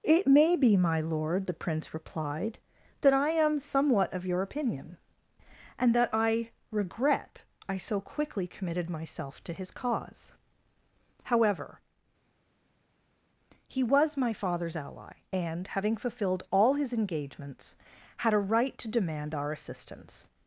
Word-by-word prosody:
"It 330 +5 +5
may 300 +5 +8
be, 235 - +5
my 165 -3 +3
lord," 160 +4 -1
the 180 - -2
prince 160 -1 -4
replied, 160 +6 -5 0.4
"that 275 -2 +8
I 280 +3 +3
am 305 -2 +3
somewhat 275 -10 +2
of 185 0 -4
your 180 0 0
opinion, 195 - -4 0.8
and 240 -2 +4
that 240 0 +4
I 225 +1 +1 0.2
regret 220 +8 -1 0.2
I 195 0 -2
so 200 +2 -2
quickly 200 -5 -4
committed 175 -2 -4
myself 160 -4 -7
to 170 - -5
his 185 +1 -7
cause. 245 -2 -4 0.9
However, 225 -5 +1 1.9
he 260 - -1
was 285 +5 +4
my 255 -4 +1
father's 175 -5 -3
ally, 145 -3 -9 0.2
and 175 0 -3
having 210 +3 0
fulfilled 210 -6 -2
all 215 +8 +6
his 285 -4 -1
engagements 150 - -4 0.4
had 225 -2 +2
a 205 -2 +2
right 235 +4 +2
to - - -4
demand 160 -9 -2
our 145 0 -2
assistance. 155 - -9
200 Hz, 135 wpm, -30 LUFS, 170-245 Hz, 1.9 s, may